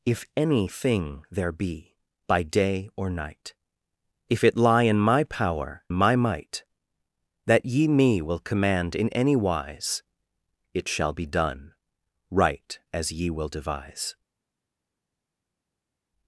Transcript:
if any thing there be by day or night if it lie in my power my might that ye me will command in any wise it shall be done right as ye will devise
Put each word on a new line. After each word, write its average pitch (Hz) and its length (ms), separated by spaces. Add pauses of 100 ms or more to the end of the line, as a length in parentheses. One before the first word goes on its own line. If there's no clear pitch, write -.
if 120 220 (100)
any 147 320
thing 85 600
there 87 220
be 82 420 (320)
by 87 160
day 95 540
or 95 160
night 78 420 (760)
if 120 140
it 117 140
lie 117 260
in 107 140
my 117 280
power 78 680
my 98 220
might 113 480 (840)
that 113 180
ye 143 240
me 131 320
will 82 180
command 98 560
in 110 140
any 135 260
wise 80 680 (720)
it 90 140
shall 76 260
be 82 140
done 73 460 (580)
right 87 480 (140)
as 82 180
ye 85 180
will 78 200
devise 73 680 (2250)